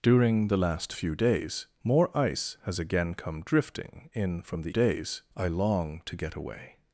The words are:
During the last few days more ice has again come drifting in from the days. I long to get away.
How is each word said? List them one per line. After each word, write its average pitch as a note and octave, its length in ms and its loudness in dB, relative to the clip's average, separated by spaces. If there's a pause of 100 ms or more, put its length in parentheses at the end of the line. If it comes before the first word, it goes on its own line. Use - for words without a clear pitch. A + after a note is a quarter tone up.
During A#2 440 6
the G2+ 100 4
last E2+ 340 0
few D#2+ 240 -2
days A2 520 0 (160)
more C#3+ 340 4
ice - 460 -2
has F2+ 160 -4
again E2+ 340 0
come D#2+ 300 -8
drifting - 680 -4
in F2+ 280 -2
from E2 220 -8
the D#2+ 100 -6
days. - 520 0 (140)
I F#2 120 -2
long F2 580 -2
to - 100 -10
get D#2+ 200 -8
away. - 440 -12 (140)